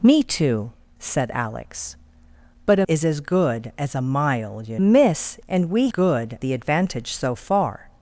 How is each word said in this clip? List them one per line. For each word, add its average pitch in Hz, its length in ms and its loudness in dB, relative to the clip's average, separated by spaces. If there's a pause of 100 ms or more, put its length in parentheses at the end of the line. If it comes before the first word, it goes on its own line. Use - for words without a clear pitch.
"Me 277 200 6
too," 113 480 -2 (260)
said 127 320 -4
Alex. 120 640 -8 (680)
"But 202 140 4
a 190 80 2
is 160 180 0
as 151 160 0
good 127 560 0
as 143 180 -6
a 135 60 -2
mile, 127 640 -2
you 113 180 -6
miss. 214 680 4
And 180 220 0
we 233 200 2
good 131 520 0
the 131 120 -4
advantage 147 640 -2
so 127 200 -4
far." 175 540 -2 (140)